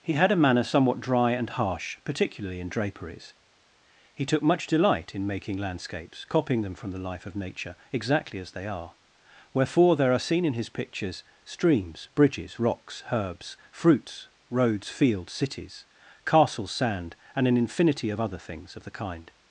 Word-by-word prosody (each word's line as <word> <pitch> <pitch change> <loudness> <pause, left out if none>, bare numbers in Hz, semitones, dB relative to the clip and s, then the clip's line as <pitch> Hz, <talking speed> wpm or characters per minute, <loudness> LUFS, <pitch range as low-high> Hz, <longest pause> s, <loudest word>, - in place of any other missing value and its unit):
He 165 - -1
had 185 +7 +5
a - - +5
manner 135 -8 +5
somewhat 130 -1 +3
dry 120 -2 +2
and 120 -2 -1
harsh, - - -3
particularly 90 -3 -3
in 90 0 -7
draperies. 100 0 -7 0.8
He 140 - -4
took 155 +2 +1
much 155 +1 +3
delight 170 +6 +2
in 100 -1 -4
making 100 0 -5
landscapes, 95 -3 -8
copying 145 -8 +1
them 95 -3 -7
from 95 +2 -9
the 95 - -8
life 90 -1 -8
of - - -12
nature 95 -3 -7 0.2
exactly 95 - -1
as 90 -1 -11
they 95 +1 -10
are; 85 -5 -8 0.6
wherefore 170 +6 +5
there 135 -4 +3
are 125 - +2
seen 170 +1 +1
in 155 -5 +2
his 115 -2 -5
pictures - - -7 0.2
streams, 105 - 0
bridges, 145 -4 +3
rocks, 115 0 -2
herbs, - - -4
fruits, - - +2 0.2
roads, 115 -5 +1
fields, 110 - +1
cities, - - -6 0.4
castles, 135 -10 +4
sand, 100 -9 -2 0.2
and 130 -1 +3
an 125 - +5
infinity 125 +2 +2
of 105 +1 -4
other 105 -6 -3
things 85 - -13
of - - -15
the - - -12
kind. 80 -1 -9
120 Hz, 170 wpm, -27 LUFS, 95-145 Hz, 0.8 s, had